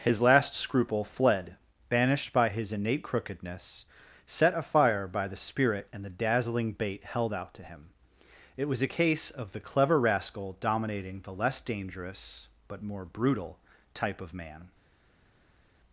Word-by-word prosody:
His 120 -2 +3
last 130 +3 +7
scruple 115 -5 +1
fled, 100 -5 +1 0.3
banished 125 +4 +3
by 120 -2 +5
his 110 0 -4
innate 110 +7 -1
crookedness, 90 -6 -6 0.4
set 165 +2 +3
afire 125 - +3
by 100 0 -2
the 100 - -10
spirit 110 -3 0
and 100 -1 -11
the - - -9
dazzling 115 +3 0
bait 100 -2 -5
held 115 -2 -2
out 90 -2 -7
to - - -14
him. 85 -3 -17 0.7
It 140 +2 -3
was 130 -2 -1
a 135 - +3
case 160 0 +2
of 125 -8 -10
the 110 - -9
clever 140 +7 +3
rascal 100 -4 0
dominating 105 -4 -2
the 95 - -11
less 125 +7 0
dangerous, 95 -4 -7 0.2
but 100 -1 -11
more 100 -2 -8
brutal, 125 +10 -2 0.3
type - - -4
of 90 -4 -12
man. 85 -1 -13
110 Hz, 150 wpm, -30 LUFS, 95-125 Hz, 0.7 s, last